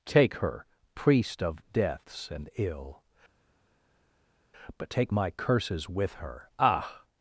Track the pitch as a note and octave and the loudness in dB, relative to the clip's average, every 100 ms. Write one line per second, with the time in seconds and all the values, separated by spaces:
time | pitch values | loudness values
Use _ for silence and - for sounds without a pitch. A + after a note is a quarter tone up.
0 | - - B2+ - E2+ A#1 - _ _ - | 6 6 6 2 -4 -4 -16 _ _ 0
1 | - C3+ - - F2 D#2 _ A#2+ F#2+ C#2+ | 4 4 2 -4 -4 -4 _ 0 0 -2
2 | - - - D2 D2 - G2 D2+ C2+ - | -12 -16 -12 -10 -10 -4 -4 -4 -12 -16
3 | _ _ _ _ _ _ _ _ _ _ | _ _ _ _ _ _ _ _ _ _
4 | _ _ _ _ _ - - - - - | _ _ _ _ _ -20 -20 -14 -4 -2
5 | - G2+ F#2+ - - B2 - E2+ D#2+ F2+ | 0 0 0 -2 0 0 0 -6 -4 -2
6 | G2 - C#2+ B1+ - - B2+ F#2+ - - | -2 -4 -14 -14 -18 2 2 2 -4 -14
7 | _ _ | _ _